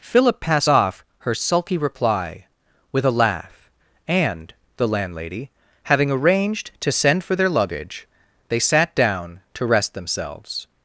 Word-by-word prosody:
Philip 245 -1 +3
pass 155 -2 +2
off 120 -10 +3
her 120 - -2
sulky 175 - 0
reply 110 - -2 0.5
with 135 0 0
a 135 - +4
laugh, 115 -3 -1 0.4
and, 145 - -1 0.2
the 120 - +1
landlady 95 +3 -5 0.3
having 145 -1 +3
arranged 195 +10 +1
to 145 - 0
send 150 +7 +3
for 190 - -2
their 190 0 +2
luggage, 100 - -3 0.4
they 115 - -1
sat 155 +6 +4
down 95 -8 0
to 125 - -4
rest 115 -3 +2
themselves. 90 -4 -6
135 Hz, 140 wpm, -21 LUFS, 105-165 Hz, 0.5 s, a